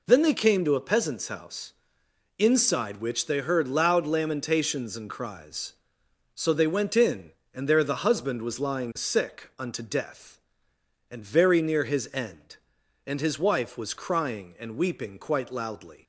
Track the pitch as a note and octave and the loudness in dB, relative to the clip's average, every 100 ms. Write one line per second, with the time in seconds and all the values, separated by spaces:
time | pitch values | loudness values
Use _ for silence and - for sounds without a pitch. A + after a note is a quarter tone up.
0 | - C4 D#4+ B3 A3 G3 D#3+ C3+ - A3 | 6 6 6 4 4 4 2 0 2 0
1 | E3+ A#2 - G2 D#2 - - _ _ _ | 0 -6 -8 -10 -10 -14 -14 _ _ _
2 | _ _ _ - G#3+ B3+ - D3+ G#2+ G2+ | _ _ _ 2 4 4 2 0 -4 -4
3 | A2+ A#2+ - C#3+ C3+ E3+ C3 C#3 E3+ F3 | -4 -2 -2 -2 2 0 2 2 4 4
4 | D3+ D#3+ D#3 D3+ D3 D#3+ D3 C#3+ A#2 G#2+ | 2 0 0 -4 0 0 2 -4 -6 -8
5 | G#2+ - A#2 F#2 D#2 - - _ _ _ | -10 -8 -8 -10 -14 -12 -12 _ _ _
6 | _ _ _ - E3+ D3+ D#3 F#3+ G#3 A3 | _ _ _ -4 0 2 2 2 2 4
7 | A3 G#2 F2 _ _ B2+ C#3 D#3 C#3 B2+ | 4 2 -10 _ _ -6 2 4 4 0
8 | G#3 A#3+ C3 A#2+ A#2 A2+ C#3 C3+ A#2+ - | 2 2 0 -4 -6 -4 -4 -2 -4 -6
9 | - A3 D3+ - - - B2 A#2 A2+ C#3 | 0 0 0 -10 -20 -10 -8 -8 -4 -4
10 | G#2+ - - - _ _ _ _ _ _ | -4 -16 -20 -20 _ _ _ _ _ _
11 | _ A#2+ G2+ C#3+ F#3 E3+ D#3+ D#3 C3 C#3+ | _ -14 2 4 6 4 2 0 0 -2
12 | A2+ C3+ A2 E2 _ - _ _ _ _ | -2 -6 -6 -10 _ -20 _ _ _ _
13 | - C#3 D#3 C3+ F#3 E3 A#2+ - A2 - | -8 -4 -4 0 0 0 -2 -6 -8 -8
14 | - E3+ D3 G#2+ F2+ F2+ A#2 A2 F#3 D3+ | -2 -2 0 -6 -10 -14 -10 -2 -2 -2
15 | A2 G2 - D3 B2 B2 A2+ G#2 E2+ D#2 | -10 -12 -2 -2 -2 -6 -6 -8 -14 -20